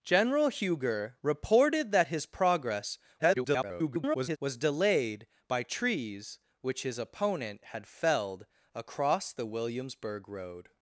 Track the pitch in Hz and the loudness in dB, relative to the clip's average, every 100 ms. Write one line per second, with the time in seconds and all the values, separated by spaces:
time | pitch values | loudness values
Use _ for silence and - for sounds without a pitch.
0 | - 180 233 285 294 - 196 160 127 107 | 4 4 6 4 2 2 -2 0 0 0
1 | 107 - 143 147 - 226 294 311 240 196 | -4 -4 -2 -2 4 6 6 2 2 2
2 | 170 160 - - 180 175 123 104 - - | 2 -2 -6 2 2 2 0 -4 -4 -12
3 | _ _ 160 190 123 143 101 90 156 160 | _ _ 2 2 2 0 0 -4 -4 -2
4 | 269 302 131 156 139 120 151 143 202 170 | -2 -2 -2 -2 -4 0 -2 2 2 2
5 | 117 107 107 _ _ 123 123 - 247 190 | 0 -6 -14 _ _ -4 -2 -2 -2 -2
6 | 113 101 101 - _ _ 127 131 135 117 | -4 -8 -12 -18 _ _ -6 -4 -6 -6
7 | 113 - 208 175 113 104 - 110 104 - | -10 -2 -2 0 -6 -10 -12 -12 -12 -2
8 | 165 139 101 92 104 _ _ 117 - - | 2 2 0 -8 -14 _ _ -12 -10 -2
9 | 143 180 - - 113 110 117 120 131 - | 2 2 -2 -8 -6 -4 -4 -4 -8 -8
10 | 110 104 98 98 90 90 - _ _ | -8 -8 -10 -10 -10 -12 -16 _ _